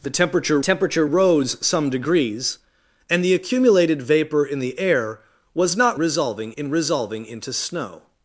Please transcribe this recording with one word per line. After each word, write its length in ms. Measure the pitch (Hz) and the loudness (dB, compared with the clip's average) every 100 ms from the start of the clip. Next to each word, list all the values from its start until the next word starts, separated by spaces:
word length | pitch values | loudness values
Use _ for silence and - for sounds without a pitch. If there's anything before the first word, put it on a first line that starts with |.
The 60 | 139 | -6
temperature 500 | - 175 175 139 147 | 0 2 2 2 2
temperature 460 | 139 190 190 165 | 2 0 0 0
rose 520 | 151 170 190 160 127 - | 2 4 4 4 0 -2
some 260 | - 170 147 | -2 0 0
degrees, 680 | 127 131 175 120 107 135 - _ _ _ _ - | -2 0 0 0 -4 -8 -10 _ _ _ _ -4
and 140 | 175 | 0
the 100 | 180 | 2
accumulated 680 | 180 - 254 254 190 170 151 | 0 0 2 6 6 4 0
vapor 420 | 123 156 156 151 | 2 2 2 0
in 160 | 135 139 | -2 -2
the 180 | 127 127 | -4 -4
air 420 | 190 139 110 110 _ _ _ | 0 0 0 -10 _ _ _
was 220 | 156 180 185 | -2 -2 2
not 240 | 247 143 | 0 0
resolving 560 | 165 151 135 107 110 117 | -2 0 -2 -4 -10 -8
in 140 | 143 | -4
resolving 560 | 160 151 147 107 110 110 | -2 0 -2 -4 -8 -10
into 260 | 117 135 | -12 -10
snow. 500 | 123 - 170 107 80 _ _ | -8 -8 -8 -10 -12 _ _